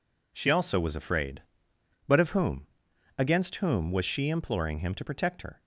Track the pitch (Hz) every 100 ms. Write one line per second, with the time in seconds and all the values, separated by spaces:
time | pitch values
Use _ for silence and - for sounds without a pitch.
0 | _ _ _ - - 165 170 95 82 76
1 | - 85 69 67 _ _ _ _ _ _
2 | - 143 170 196 135 67 - _ _ _
3 | _ - 135 175 185 - 185 107 80 92
4 | - - 143 165 - 98 80 76 87 -
5 | - 143 175 - - -